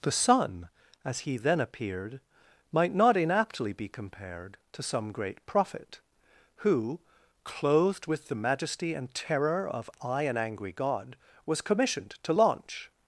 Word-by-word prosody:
The - - 0
sun, 245 - +4 0.4
as 130 -1 -3
he 135 -3 -4
then 155 +6 +3
appeared, 105 +2 -7 0.5
might 165 +2 +3
not 225 +6 +7
inaptly 185 - +1
be 105 +1 -8
compared 95 -2 -13
to - - -11
some 105 -1 -3
great 95 -1 -7
prophet, 200 -2 -1 0.6
who, 145 - +1 0.4
clothed 160 +6 +2
with 155 -1 -3
the - - -4
majesty 145 - -1
and 130 0 -9
terror 155 +4 0
of 115 - -7
I 130 +4 -2
an 130 -5 0
angry 110 -4 -4
God, 135 +4 -4 0.3
was 160 -1 -1
commissioned 255 +5 0
to 165 -2 +1
launch! 225 +7 +2
140 Hz, 140 wpm, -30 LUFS, 110-175 Hz, 0.6 s, not